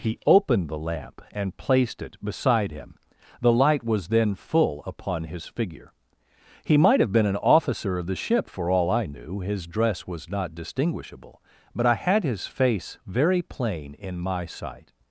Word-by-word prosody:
He 110 +1 -2
opened 125 - +5
the 75 +1 -6
lamp 75 -6 -7
and 100 -3 -4
placed 130 -3 +1
it - - -10
beside 105 - +1
him; 75 -2 -13 0.4
the 120 0 +5
light 135 +4 +4
was 110 -6 -1
then 110 -1 +3
full 100 - 0
upon 90 -2 -5
his 80 +1 -9
figure. 95 - -7 0.7
He 155 - +4
might 150 - +6
have 105 - +3
been 110 0 +4
an 100 - 0
officer 110 - +3
of 85 - -6
the 95 - -2
ship 235 - 0
for 90 -1 -3
all 90 -1 +3
I 115 +4 +1
knew. 75 +6 -8
His 95 -2 -4
dress 105 0 -1
was 85 -3 -8
not 95 -3 -4
distinguishable, 130 - -5 0.4
but 120 - 0
I 120 - +6
had 190 - +1
his 120 - -2
face 120 -9 -1
very 165 - +2
plain 85 - -5
in 95 +3 -9
my 90 -1 -3
sight. - - -11
100 Hz, 180 wpm, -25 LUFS, 85-120 Hz, 0.7 s, might